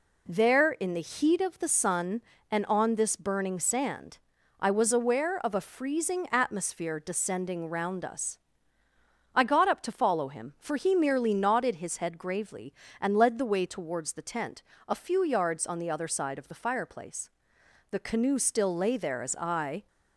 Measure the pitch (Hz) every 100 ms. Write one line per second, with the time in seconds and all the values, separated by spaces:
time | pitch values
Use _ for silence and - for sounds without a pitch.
0 | _ _ - 175 233 262 311 - 185 175
1 | - - 302 359 381 - 339 - 208 175
2 | 175 226 _ _ _ 214 202 208 226 220
3 | 220 - 185 196 190 185 - 240 269 110
4 | 69 - _ _ _ _ 196 202 226 240
5 | 240 247 320 381 226 190 - - 262 302
6 | 330 359 349 247 254 202 - - 165 156
7 | 170 175 - 185 185 175 165 165 170 185
8 | 156 - - - _ _ _ _ _ _
9 | _ _ _ 240 247 285 381 - - -
10 | 220 170 135 139 120 _ - 294 381 381
11 | 294 262 233 202 196 226 254 170 170 -
12 | 170 170 180 190 214 - 120 _ - -
13 | 202 208 240 233 254 196 180 - 160 170
14 | 156 - - 233 156 - _ - - 214
15 | - 381 339 226 170 165 - 170 170 156
16 | 165 - 139 139 - - - 226 165 -
17 | - - - _ _ _ _ _ _ 190
18 | - 226 254 277 - - 196 170 196 254
19 | 160 123 131 - 170 170 143 170 _ _
20 | _